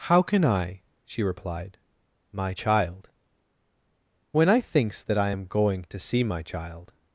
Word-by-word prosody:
"How 175 +1 +6
can 195 0 +2
I?" 95 - +1 0.2
she 115 - -6
replied. 90 -1 -5 0.5
"My 95 -1 -4
child! 95 -2 0 1.2
When 160 +2 +5
I 225 +6 +6
thinks 135 - 0
that 105 - -1
I 100 0 +2
am 95 -1 -5
going 100 -2 0
to 100 - -11
see 120 +6 0
my 90 -9 -2
child." 85 0 -10
100 Hz, 150 wpm, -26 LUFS, 90-115 Hz, 1.2 s, How